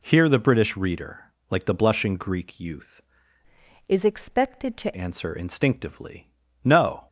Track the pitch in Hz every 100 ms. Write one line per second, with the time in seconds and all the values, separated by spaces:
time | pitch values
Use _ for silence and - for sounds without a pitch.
0 | - 160 160 131 135 117 104 98 95 82
1 | 78 - - _ _ 95 - 87 110 107
2 | 107 92 - 92 90 - 87 73 - _
3 | _ _ _ _ _ _ _ _ - 190
4 | 208 208 - - 262 - 262 - - 92
5 | 90 87 85 82 90 - 139 - 92 -
6 | - - _ _ _ _ 123 165 127 -
7 | _